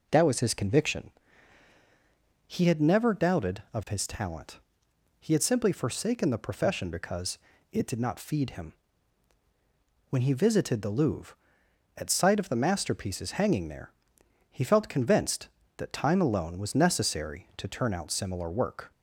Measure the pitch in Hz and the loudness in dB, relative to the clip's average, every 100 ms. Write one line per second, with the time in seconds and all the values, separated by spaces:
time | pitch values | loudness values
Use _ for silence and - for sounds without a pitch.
0 | _ 147 165 123 117 - 101 139 - - | _ 4 6 4 0 0 4 4 4 -6
1 | - _ _ _ _ - _ _ _ _ | -10 _ _ _ _ -20 _ _ _ _
2 | _ _ _ _ _ - 175 160 151 208 | _ _ _ _ _ 2 2 6 4 6
3 | 233 202 170 180 92 98 - 117 - 98 | 4 2 2 2 0 -6 -6 -8 -4 -4
4 | - - 95 80 - - _ _ _ _ | -4 -4 -6 -6 -14 -20 _ _ _ _
5 | _ _ - 156 - 247 214 156 127 - | _ _ 0 0 2 2 0 0 -4 -2
6 | 214 240 165 113 - - 160 185 90 87 | -4 0 0 0 -4 0 0 0 -6 -8
7 | - 87 90 - _ _ _ 113 113 113 | -8 -6 -6 -10 _ _ _ -4 -2 -2
8 | 120 - - 151 135 - 78 _ _ _ | -4 -4 -6 -2 -2 -6 -12 _ _ _
9 | _ _ _ _ _ _ _ _ _ _ | _ _ _ _ _ _ _ _ _ _
10 | _ 135 131 131 214 214 - 117 104 110 | _ 0 2 2 4 2 0 -2 -2 0
11 | 151 78 - - _ _ _ _ _ - | 0 0 -10 -20 _ _ _ _ _ -12
12 | 90 - 185 208 185 117 147 196 - 117 | -4 2 4 2 0 0 0 0 -2 -4
13 | 101 - - - 208 120 80 69 - _ | -4 -6 -6 0 2 2 -2 -10 -16 _
14 | _ _ _ _ _ - 127 214 214 147 | _ _ _ _ _ -6 4 4 4 -2
15 | 123 208 - - - _ _ - - - | 2 2 2 -6 -10 _ _ -12 -10 -2
16 | 135 190 160 101 82 90 101 127 175 - | 2 2 2 0 -2 -6 -2 2 4 2
17 | 107 80 78 71 - - - - 123 87 | -2 -2 -6 -10 -14 -12 -10 -4 -2 -2
18 | 80 - 98 90 85 95 101 - - _ | -4 -6 -4 -4 -4 -2 -2 -4 -18 _